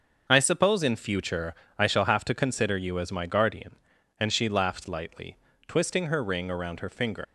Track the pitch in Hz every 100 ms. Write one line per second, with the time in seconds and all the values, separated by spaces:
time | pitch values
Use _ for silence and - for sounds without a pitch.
0 | _ _ _ 135 135 170 185 214 147 113
1 | - 98 - 87 82 - _ - 104 107
2 | 101 107 - 123 135 - 104 95 92 90
3 | 87 92 87 101 110 - - - _ _
4 | _ _ 110 - 113 101 92 - - 82
5 | 82 - 85 - _ _ - 160 170 180
6 | 170 156 104 90 90 90 87 82 95 -
7 | 120 87 76